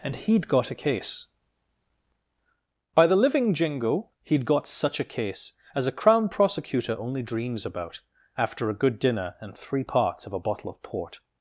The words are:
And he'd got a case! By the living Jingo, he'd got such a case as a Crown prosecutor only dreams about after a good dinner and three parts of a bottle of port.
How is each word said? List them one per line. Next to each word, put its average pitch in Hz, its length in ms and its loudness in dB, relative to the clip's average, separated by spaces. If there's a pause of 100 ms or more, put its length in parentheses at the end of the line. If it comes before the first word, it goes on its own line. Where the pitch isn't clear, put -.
And - 120 -6
he'd 214 320 2
got 127 240 2
a 120 40 -6
case! - 520 -4 (1700)
By 165 120 8
the 185 80 4
living 247 380 4
Jingo, 147 560 0 (140)
he'd 139 220 0
got 143 220 0
such - 320 -2
a 139 60 -2
case - 480 -6 (220)
as 131 120 0
a 135 60 0
Crown 220 360 4
prosecutor 139 720 0
only 123 240 -6
dreams 113 440 -4
about 87 340 -8 (360)
after 113 340 -2
a 104 60 -4
good 123 220 2
dinner 104 420 0
and 104 160 -14
three 135 280 -4
parts 110 440 0
of 98 60 -8
a 95 60 -4
bottle 95 320 -4
of - 120 -18
port. - 360 -10 (220)